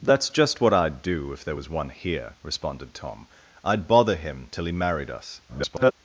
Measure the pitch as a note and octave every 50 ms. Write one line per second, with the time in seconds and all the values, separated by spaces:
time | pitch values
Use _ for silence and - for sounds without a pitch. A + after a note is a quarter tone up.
0 | - - C3+ C#3 - - - D#3 D3+ - - - A#2+ A2 G#2 F#2 E2 D#2+ D2 B1+
1 | - F2+ F2 D#2 C#2+ C#2 C#2 - - E2+ D2+ C#2+ C#2 C#2 D#2+ D#2+ D2 C2+ - -
2 | - F2+ E2 C#2+ A#1 A1+ - _ - D2+ C#2+ - - D#2+ C#2 B1+ C2+ B1+ - -
3 | - C2+ G#1+ G#1+ A1+ _ - - _ _ _ - - G2 G#2 G#2+ E2+ - A2+ A#2+
4 | A#2+ G#2+ F#2+ E2 D#2+ D#2 C2+ C2 B1+ - - - E2+ E2+ F2 F2+ F2+ F2 E2+ D2+
5 | C#2 - B1 A1+ - - - - _ _ A#1+ C2 - - - - - C4 - _